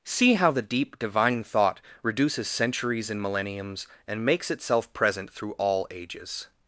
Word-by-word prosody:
See 250 -1 +6
how 180 -7 +5
the 130 -4 -1
deep 125 +6 -2
divine 115 +1 +2
thought - - +2 0.2
reduces 140 +2 0
centuries 115 -2 -1
and 105 -1 -4
millenniums 100 -1 -4 0.2
and 110 +2 -5
makes 165 +5 +2
itself 120 -7 0
present - - 0
through 105 0 -8
all 95 -1 0
ages. 85 -1 -9
115 Hz, 155 wpm, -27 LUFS, 100-125 Hz, 0.2 s, See